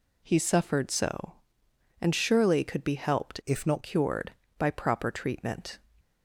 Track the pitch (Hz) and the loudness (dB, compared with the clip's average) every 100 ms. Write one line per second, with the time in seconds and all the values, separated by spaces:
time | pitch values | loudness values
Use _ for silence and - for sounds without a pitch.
0 | _ _ - 165 - 175 - 147 - - | _ _ 0 0 4 2 2 -2 -2 -2
1 | - - - - _ _ _ _ _ _ | -2 -4 -10 -18 _ _ _ _ _ _
2 | 170 160 - 226 208 151 - - - 139 | 0 0 2 4 6 4 0 -4 -4 -2
3 | - 139 - - - 135 156 147 - 175 | 0 0 -2 -10 -4 0 0 0 0 0
4 | 139 55 - _ _ _ 151 - - 117 | 0 -2 -6 _ _ _ -2 0 -2 0
5 | 120 - - - - - - - _ _ | -2 -4 -6 -4 -6 -8 -12 -18 _ _
6 | _ _ | _ _